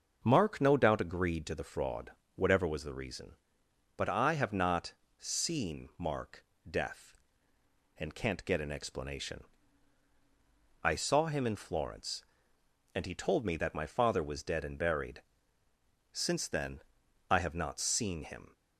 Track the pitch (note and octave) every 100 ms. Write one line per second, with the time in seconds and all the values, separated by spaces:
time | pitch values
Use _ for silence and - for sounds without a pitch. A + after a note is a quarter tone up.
0 | _ _ A2 C#3+ G#3+ - C#3 C#3+ A#2 G#2+
1 | F2 F2 F2+ E2 D2+ D#2+ - - C2+ A#1
2 | - - _ - F#2 F#2+ F2 D2+ D2 C2+
3 | C2 - - - _ _ _ _ _ -
4 | G2 F#2+ C3+ D#3+ A2+ G2+ F2+ F2 - -
5 | _ _ - - - E3 F#2 C#2 C2 -
6 | E2 C2+ B1 - _ _ E2+ D#2+ C#2 -
7 | - - _ _ _ _ _ _ _ -
8 | D#2 - A#2 F#2+ - F2 D2 C#2+ - -
9 | C2+ C#2 - - - _ _ _ _ _
10 | _ _ _ _ _ _ _ _ D#2+ D#2+
11 | - C#3+ E3 D3 A#2+ G2+ - E2 B1+ G#1+
12 | - - _ _ _ _ _ _ _ -
13 | F2+ - - F3+ G#2 D#2+ E2 D2+ D2+ -
14 | A#2 G2 D2 D2 - E2 D2 C#2+ E2+ D2+
15 | B1+ - _ _ _ _ _ _ _ _
16 | _ - - F3 - D#2+ C2+ C2+ - _
17 | _ _ _ F#2 F2 E2+ D2+ - - -
18 | G#2+ E2 C#2 A1+ - _ _